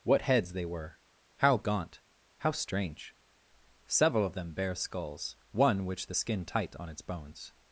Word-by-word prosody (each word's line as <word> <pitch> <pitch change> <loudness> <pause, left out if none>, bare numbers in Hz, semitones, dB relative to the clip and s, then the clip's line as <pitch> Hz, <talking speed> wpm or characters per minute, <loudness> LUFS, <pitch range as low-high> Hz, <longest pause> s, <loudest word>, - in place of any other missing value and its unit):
What 135 - +5
heads 115 -10 +3
they 90 -1 -3
were! 85 -2 -8 0.4
how 140 -2 +7
gaunt, 105 -4 -3 0.4
how - - +1
strange! 95 -6 -4 0.7
several 110 -2 +5
of 95 - -5
them 85 -4 -7
bare 95 +1 -2
skulls - - -5 0.2
one 110 -6 +4
which 95 0 -4
the - - -6
skin 105 -7 0
tight - - -2
on 85 -2 -9
its 80 - -10
bones! 80 -3 -10
95 Hz, 165 wpm, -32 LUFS, 85-105 Hz, 0.7 s, how